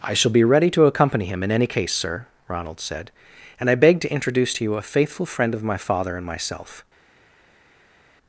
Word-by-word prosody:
"I - - -4
shall 125 - +4
be 120 0 +5
ready 150 +9 +5
to 160 -4 +6
accompany 140 -7 +1
him 90 0 -6
in 100 - -2
any 120 +2 +2
case, - - -3
sir," - - -3 0.2
Ronald 85 -3 -9
said, - - -9 0.5
"and 125 - -1
I 125 - +5
beg 165 +7 +6
to 165 - -4
introduce 125 -3 -1
to 115 - -4
you 105 -1 -2
a 105 -1 -9
faithful 150 +5 0
friend 120 -7 -2
of 110 -1 -6
my 105 -3 -2
father 90 -1 -4
and 90 0 -9
myself. 85 -1 -9
120 Hz, 205 wpm, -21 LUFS, 95-145 Hz, 0.5 s, to